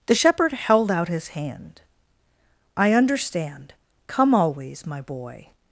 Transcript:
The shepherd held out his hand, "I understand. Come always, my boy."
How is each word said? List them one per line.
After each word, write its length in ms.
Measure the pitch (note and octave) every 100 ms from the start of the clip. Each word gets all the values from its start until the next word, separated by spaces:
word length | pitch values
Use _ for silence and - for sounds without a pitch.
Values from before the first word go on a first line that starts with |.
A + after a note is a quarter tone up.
| -
The 80 |
shepherd 400 | A#3 E4 E4 E4
held 360 | C4 - A3 G#3+
out 200 | F3 E3+
his 200 | E3+ -
hand, 520 | D3+ D3 - D#3 - _ _ _ _ _ _ _ _ _ -
"I 160 | G#3
understand. 800 | A3+ C4 C#4 - F3 D3+ C#3 C#3 - _ _ -
Come 260 | - C4+
always, 540 | A#3 E3 C#3 C3 C#3 D#3+
my 160 | C#3+
boy." 480 | C#3 C3 B2 A#2+ - _ _